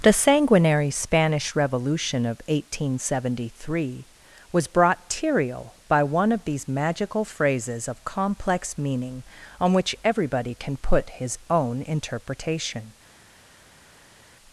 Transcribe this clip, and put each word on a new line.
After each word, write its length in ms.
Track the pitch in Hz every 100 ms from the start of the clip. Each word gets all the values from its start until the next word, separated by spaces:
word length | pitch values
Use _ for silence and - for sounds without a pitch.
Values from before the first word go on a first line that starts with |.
The 100 | 214
sanguinary 760 | 208 - 285 285 196 165 151 147
Spanish 640 | - - 165 156 151 -
revolution 680 | 156 143 127 131 160 - 131
of 160 | 117 113 -
eighteen 500 | 151 - - 143 127
seventy 640 | - 135 123 123 117 -
three 460 | - 165 139 127 - _ - - -
was 160 | 175 151
brought 400 | 175 175 190 -
terial 640 | - 311 262 127 123 120 - -
by 140 | 147
one 300 | 147 156 208
of 140 | 233
these 220 | 160 143 -
magical 560 | 135 151 165 208 214
phrases 640 | 214 - 147 131 117 117 123
of 160 | 120
complex 760 | - - 196 202 - 180 - -
meaning 420 | 143 131 127 127 - - - -
on 140 | 180
which 220 | 185 180 -
everybody 520 | 220 226 151 127 120
can 220 | 120 - 139
put 340 | - 160 -
his 260 | - 127 - -
own 320 | 170 127 123
interpretation. 1080 | - 156 - 120 - 135 - 160 - 135 113 - - - - - - - - - - - - - - - -